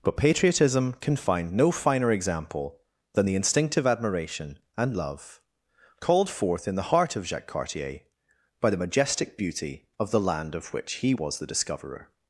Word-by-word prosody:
But - - 0
patriotism 145 -5 +4
can 145 +3 -1
find 90 -11 -1
no 155 - +5
finer 130 -8 +2
example 80 -8 -3 0.3
than 100 -1 +3
the 95 -1 +1
instinctive 150 - +3
admiration 90 - -1 0.2
and - - 0
love 70 0 -7 0.6
called 185 +3 +4
forth 90 - -2
in 100 - -2
the 95 - -2
heart 165 - +3
of 100 -5 -6
Jacques - - -6
Cartier 70 0 -6 0.6
by 115 - +5
the 100 - 0
majestic 90 +11 0
beauty 80 -8 -6
of 110 -1 -2
the 110 - +4
land 80 -6 -2
of - - -9
which - - -5
he 130 +1 +1
was 75 - -1
the - - -8
discoverer. - - -4
105 Hz, 165 wpm, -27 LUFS, 85-140 Hz, 0.6 s, no